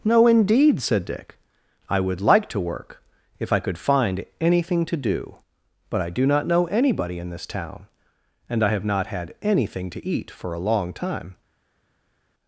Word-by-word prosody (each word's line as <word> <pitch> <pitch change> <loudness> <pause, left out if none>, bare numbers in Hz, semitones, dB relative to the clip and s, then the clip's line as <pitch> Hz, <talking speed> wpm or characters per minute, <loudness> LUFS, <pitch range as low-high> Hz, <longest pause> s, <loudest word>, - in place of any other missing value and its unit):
"No, 230 +1 +6
indeed!" 230 - +6
said 110 -5 +1
Dick. - - -9 0.5
"I 100 - +1
would 95 -1 -2
like 210 - +5
to 105 - -3
work, 85 -2 -7 0.3
if - - -3
I - - +4
could 90 - -5
find 110 -4 +1
anything 170 +1 +2
to 170 +1 -3
do. 115 -9 -3 0.5
But - - 0
I 85 - -3
do 125 +10 0
not 145 +1 +2
know 175 +1 +3
anybody 200 - 0
in 90 0 -7
this 85 0 -9
town, - - -8 0.6
and 115 -2 0
I 105 - +4
have 105 -1 -2
not 100 -2 0
had 90 -5 -7
anything 110 - 0
to - - -10
eat - - -3
for 90 - -8
a 85 +2 -6
long 105 -5 0
time." 90 +1 -6
110 Hz, 180 wpm, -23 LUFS, -, 0.6 s, No